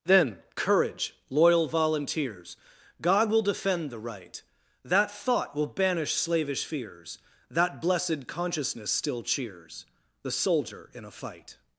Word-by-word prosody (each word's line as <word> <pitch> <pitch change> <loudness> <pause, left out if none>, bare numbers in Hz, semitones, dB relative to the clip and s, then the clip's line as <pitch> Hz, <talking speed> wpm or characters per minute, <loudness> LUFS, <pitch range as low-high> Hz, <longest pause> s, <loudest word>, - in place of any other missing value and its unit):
Then, 175 - +5 0.2
courage, - - +1
loyal 165 +3 +5
volunteers! 150 - -2 0.4
God 200 +6 +4
will 225 +1 +4
defend 190 -6 -1
the 120 -3 -10
right; 110 -4 -10 0.4
That 205 +4 +3
thought 205 - -1
will 150 0 0
banish 180 -3 0
slavish 160 -5 0
fears, 95 - -8 0.3
That 170 -6 +1
blessed 170 -6 0
consciousness 155 -11 -3
still 125 -6 0
cheers 95 -13 -4 0.4
The - - -4
soldier - - -1
in - - -12
a - - -15
fight. - - -12
155 Hz, 125 wpm, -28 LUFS, 125-180 Hz, 0.4 s, Then